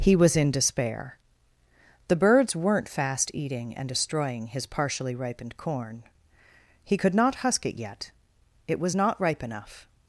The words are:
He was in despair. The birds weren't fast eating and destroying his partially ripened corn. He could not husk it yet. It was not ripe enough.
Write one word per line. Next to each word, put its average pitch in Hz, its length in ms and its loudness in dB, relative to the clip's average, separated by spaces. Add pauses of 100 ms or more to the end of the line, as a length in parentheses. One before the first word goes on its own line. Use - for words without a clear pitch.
He 196 140 6
was 170 200 6
in 147 140 4
despair. 127 680 -4 (880)
The 185 80 4
birds 214 400 6
weren't 185 340 0
fast 135 460 -2
eating 127 420 -6
and 135 100 -6
destroying 127 600 -4
his 127 180 -6
partially 131 480 -4
ripened 120 440 -8
corn. 117 480 -8 (800)
He 202 140 0
could 190 160 2
not 240 220 4
husk - 320 -2
it - 80 -4
yet. 104 340 -12 (580)
It 165 120 -2
was 175 160 -2
not 196 260 0
ripe 165 240 0
enough. 110 460 -12 (180)